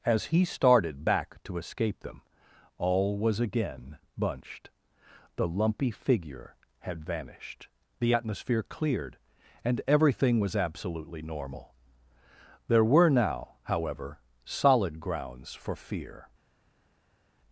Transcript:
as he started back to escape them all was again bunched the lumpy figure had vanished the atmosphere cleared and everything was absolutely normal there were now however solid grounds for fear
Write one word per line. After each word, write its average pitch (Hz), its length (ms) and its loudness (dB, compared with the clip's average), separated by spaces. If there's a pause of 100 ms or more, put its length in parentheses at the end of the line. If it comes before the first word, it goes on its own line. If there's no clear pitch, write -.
as 110 240 2
he 175 180 4
started 85 600 2
back 95 380 -2
to 90 160 -6
escape 107 400 -4
them 58 240 -12 (560)
all 98 400 0
was 107 200 0
again 76 600 -4 (180)
bunched - 540 -4 (640)
the 90 120 0
lumpy 110 440 0
figure 78 640 -2 (240)
had 85 260 -8
vanished - 640 -8 (320)
the 120 160 4
atmosphere 113 500 0
cleared 101 540 -4 (480)
and 120 240 0
everything 139 500 4
was 101 180 0
absolutely 82 680 -4
normal 82 500 -8 (920)
there 113 180 6
were 160 240 6
now 90 540 0
however 73 560 -4 (260)
solid 101 560 2
grounds 67 540 -8
for - 200 -8
fear - 540 -10 (1200)